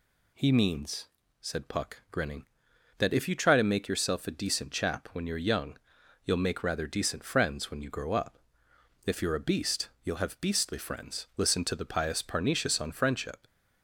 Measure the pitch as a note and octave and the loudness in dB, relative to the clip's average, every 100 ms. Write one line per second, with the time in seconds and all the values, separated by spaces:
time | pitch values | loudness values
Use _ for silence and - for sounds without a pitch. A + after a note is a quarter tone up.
0 | _ _ _ - C#3 B2+ G2 D#2 D2+ - | _ _ _ 0 4 6 6 2 -6 -10
1 | - _ _ _ - D#2+ - - - - | -10 _ _ _ -8 -8 -2 -4 -4 -12
2 | _ F2+ D2 C#2+ - _ _ _ _ _ | _ -6 -4 -8 -14 _ _ _ _ _
3 | G2 C3 - F3+ - C#3 G#2 G2+ - F#2+ | 2 2 0 0 6 6 6 2 0 -2
4 | - F2+ - D#2+ G2 - C#2+ - F#2+ - | 0 -2 -4 -6 -2 -2 -2 0 0 -2
5 | - F2 E2+ E2 F2+ G#2+ C#2+ - _ _ | -8 -6 -4 -2 0 0 -2 -14 _ _
6 | - _ - F2+ F#2 E2+ F2+ D#2+ D#2 G#2+ | -20 _ 0 2 2 0 -2 -2 -2 -2
7 | F#2 D2+ - C3 F#2+ C#2+ - D2+ C#2+ - | -2 -4 0 2 2 -2 -8 -8 -8 -6
8 | C#2+ G#2+ - _ _ _ _ _ _ _ | -2 -2 -2 _ _ _ _ _ _ _
9 | - - E2+ D#2 C#2 F#3 - - - _ | -4 0 0 0 0 0 0 -4 -6 _
10 | - E2 F#2 - F3+ G3 - C2+ - - | -6 -2 -4 -2 -2 0 -2 -6 -6 -8
11 | - - - - F#2+ F2+ F2 E2 E2+ - | -8 -10 -8 0 2 2 0 -4 -2 0
12 | D#2+ E2 - E2+ G#2 E3 - - D#2 - | 0 -2 -2 0 2 0 0 -2 -2 0
13 | C3 B2+ - - _ _ _ _ | 0 0 -4 -12 _ _ _ _